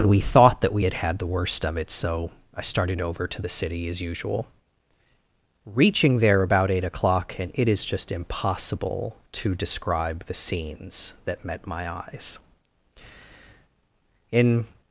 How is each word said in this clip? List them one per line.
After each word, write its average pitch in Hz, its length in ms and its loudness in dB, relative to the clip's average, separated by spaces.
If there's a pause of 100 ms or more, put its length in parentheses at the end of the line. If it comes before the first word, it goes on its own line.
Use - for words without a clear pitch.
We 101 140 6
thought 123 420 6
that - 120 2
we 101 120 0
had 92 120 0
had 87 240 -2
the 85 80 -6
worst 87 380 -2
of 82 120 -2
it, 80 140 -4
so 85 400 0 (260)
I - 40 -6
started 90 400 0
over 85 260 -4
to - 160 -8
the 107 80 -6
city 85 380 -2
as 87 140 -6
usual, 104 480 -6 (1160)
reaching 131 540 4
there 101 240 4
about 95 280 2
eight 92 140 0
o'clock, 92 540 0
and 90 160 -6
it 123 120 2
is 104 180 2
just - 260 -4
impossible 95 1040 -4 (160)
to 95 220 -2
describe 85 720 -2
the - 80 -8
scenes - 800 -2 (100)
that 90 200 -6
met - 220 -8
my 87 220 -6
eyes. - 500 -8 (1900)
"In 117 340 4 (260)